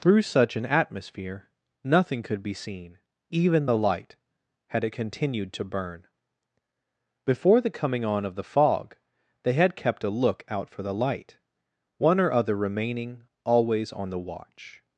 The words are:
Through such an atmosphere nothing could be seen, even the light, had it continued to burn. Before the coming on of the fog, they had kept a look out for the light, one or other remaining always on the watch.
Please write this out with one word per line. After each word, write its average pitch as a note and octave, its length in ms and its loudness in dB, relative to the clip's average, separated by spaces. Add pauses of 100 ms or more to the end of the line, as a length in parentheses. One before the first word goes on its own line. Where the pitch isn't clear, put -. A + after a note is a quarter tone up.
Through G#3 220 6
such B2 320 2
an A2+ 100 -4
atmosphere G2 840 -4 (340)
nothing C#3 400 0
could G#2 180 -4
be G2+ 140 -6
seen, F2 420 -12 (320)
even E3 380 2
the A#2+ 120 4
light, G2 380 0 (520)
had A2+ 180 -2
it A2 60 -2
continued A2 600 -4
to - 140 -8
burn. F#2 420 -8 (1160)
Before F3+ 340 4
the A#3+ 100 -2
coming B2+ 360 -2
on G#2 180 0
of F#2+ 120 -6
the G2 80 -8
fog, - 520 0 (480)
they B2+ 80 0
had F3 240 2
kept - 300 -2
a G#2 40 0
look A2+ 380 0
out G2+ 220 -6
for - 140 -12
the G2 100 -4
light, A#2+ 440 -4 (600)
one E3+ 200 4
or F3+ 140 2
other A2+ 240 2
remaining A#2 720 -6 (160)
always A#2 480 2
on G2 180 -8
the F#2 80 -6
watch. - 640 -12 (160)